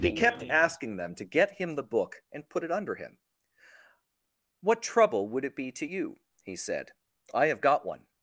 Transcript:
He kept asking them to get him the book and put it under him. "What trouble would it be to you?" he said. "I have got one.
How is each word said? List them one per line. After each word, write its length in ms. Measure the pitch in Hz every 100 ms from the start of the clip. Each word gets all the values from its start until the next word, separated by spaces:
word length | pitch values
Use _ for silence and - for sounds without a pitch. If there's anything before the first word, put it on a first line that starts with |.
He 120 | 175
kept 300 | 160 240 240
asking 540 | 127 156 165 - 120 98
them 180 | 87
to 100 | 87
get 260 | 92 151 196
him 240 | - 180
the 80 | 147
book 400 | 117 113 92 - _
and 180 | 143 151
put 140 | 175
it 80 | 165
under 240 | 185 170
him. 240 | 95 76 _ _ _ _ _ - - _ _ _ _ _ _ _ _
"What 200 | 185 226
trouble 480 | - 233 214 107 104
would 160 | 123
it 100 | 135
be 160 | - 131
to 120 | -
you?" 340 | 151 190 - - _ _
he 120 | -
said. 380 | 90 - 78 - _ _ _ _
"I 140 | 117 156
have 140 | 123
got 240 | 139 147
one. 220 | 92 71 _ _